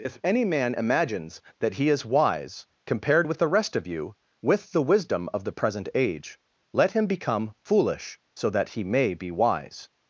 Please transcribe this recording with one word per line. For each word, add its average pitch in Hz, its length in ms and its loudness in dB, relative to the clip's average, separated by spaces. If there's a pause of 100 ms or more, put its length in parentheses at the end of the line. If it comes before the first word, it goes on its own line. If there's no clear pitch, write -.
If 127 200 -8
any 220 220 2
man 139 320 0
imagines 113 640 -2 (180)
that 110 140 0
he 139 160 2
is 143 160 2
wise, 110 600 0 (200)
compared 147 420 2
with 156 140 -4
the 165 80 4
rest 208 280 0
of 90 120 -2
you, 80 260 -6 (280)
with 175 320 0
the 165 80 4
wisdom 131 500 2
of 98 140 -4
the 101 80 -6
present 104 400 -2
age, 95 440 -2 (360)
let 143 180 4
him 220 140 2
become 113 480 -2 (100)
"foolish" - 560 0 (160)
so 113 140 -2
that 98 200 0
he 107 140 -6
may 107 300 0
be 87 180 -8
wise. 85 560 -2 (220)